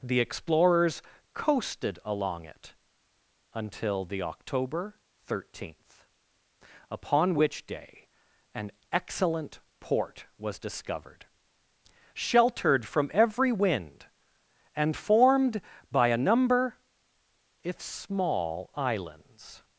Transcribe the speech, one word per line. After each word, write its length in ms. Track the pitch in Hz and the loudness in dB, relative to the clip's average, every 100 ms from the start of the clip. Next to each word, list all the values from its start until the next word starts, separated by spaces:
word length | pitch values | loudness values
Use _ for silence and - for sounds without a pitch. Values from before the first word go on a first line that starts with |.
The 160 | 123 123 | 2 0
explorers 840 | 120 - - 160 180 175 170 - - - _ | 0 -4 -2 4 4 4 2 -2 -16 -20 _
coasted 640 | - - 277 - - 110 90 | -4 0 0 -2 -4 -6 -4
along 420 | 107 104 95 85 | -6 -2 -2 -4
it 280 | 80 - - _ _ _ _ _ _ _ _ | -10 -18 -20 _ _ _ _ _ _ _ _
until 500 | 113 107 - 107 98 | -8 -8 -4 -2 -2
the 180 | 90 98 | -4 -4
October 720 | 87 - - 131 131 160 202 _ _ _ | -6 -8 -6 -4 -2 -6 -8 _ _ _
thirteenth, 840 | - 104 - - 82 80 _ - _ _ _ _ _ _ - - - | -8 -6 -6 -14 -14 -14 _ -20 _ _ _ _ _ _ -20 -20 -12
upon 460 | 110 - 147 185 | -12 -2 0 2
which 320 | 165 151 - - | 2 0 0 -10
day 400 | 82 - - _ _ _ _ _ | -12 -12 -20 _ _ _ _ _
an 180 | 120 104 _ _ | -10 -10 _ _
excellent 680 | 180 - - 170 165 156 - _ _ | -4 -4 -2 -2 -2 -8 -14 _ _
port 460 | - 127 85 - - _ | -2 0 0 -8 -20 _
was 180 | 107 101 | -8 -6
discovered, 680 | 107 - - 82 65 - - _ _ _ _ _ _ _ _ | -10 -10 -8 -8 -8 -20 -20 _ _ _ _ _ _ _ _
sheltered 720 | - - 240 240 - 165 135 110 | -10 4 4 4 2 2 2 2
from 260 | 156 143 | -2 0
every 380 | 190 226 208 254 | 2 2 2 0
wind, 540 | 214 196 123 80 - - _ _ _ _ _ _ | 2 2 0 -4 -16 -20 _ _ _ _ _ _
and 220 | - 151 156 | -2 -2 -2
formed 640 | - 214 254 269 262 214 - - _ | 2 6 6 6 2 -2 -10 -20 _
by 160 | 139 120 | 2 4
a 100 | 117 | 4
number 600 | 147 233 254 247 254 - _ _ _ _ _ _ _ _ | 4 4 4 2 0 -6 _ _ _ _ _ _ _ _
if 200 | 175 175 | -8 -8
small 920 | - - - 196 180 107 82 85 95 | -10 -12 -6 -2 0 0 -2 -6 -8
islands. 880 | - 131 107 85 76 - - - - _ | -4 -2 -2 -4 -12 -20 -20 -20 -20 _